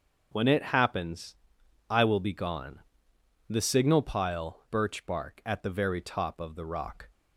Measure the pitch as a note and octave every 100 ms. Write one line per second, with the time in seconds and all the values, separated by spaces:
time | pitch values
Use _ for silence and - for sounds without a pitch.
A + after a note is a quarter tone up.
0 | _ _ _ G#2+ A#2+ D3+ - C3 B2 F#2
1 | E2+ E2+ - _ _ _ _ _ _ A2+
2 | A2+ G#2 G2+ F#2 F2 D#2+ C2+ C2 _ _
3 | _ _ _ _ _ A2 - C3 C3 D#3+
4 | - G#2 F2+ E2+ E2 - _ A2 G#2+ -
5 | - E2+ C2+ - A2 G#2 G#2 F#2 G2 F2+
6 | - - E2+ - E2 D#2 D#2+ E2 C2+ -
7 | - _ _